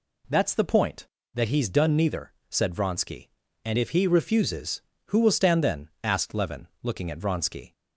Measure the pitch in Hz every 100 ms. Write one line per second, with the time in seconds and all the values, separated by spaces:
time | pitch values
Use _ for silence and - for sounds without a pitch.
0 | _ _ - 147 202 - 190 214 95 -
1 | - _ _ 120 113 147 110 139 160 151
2 | 160 80 - _ _ - 98 87 95 87
3 | - 65 - _ _ _ 113 113 117 175
4 | 190 175 - 226 160 80 - - _ _
5 | _ 214 226 208 180 170 143 76 76 _
6 | 110 95 - 107 95 69 78 _ 120 -
7 | 87 78 98 90 - 71 62 _ _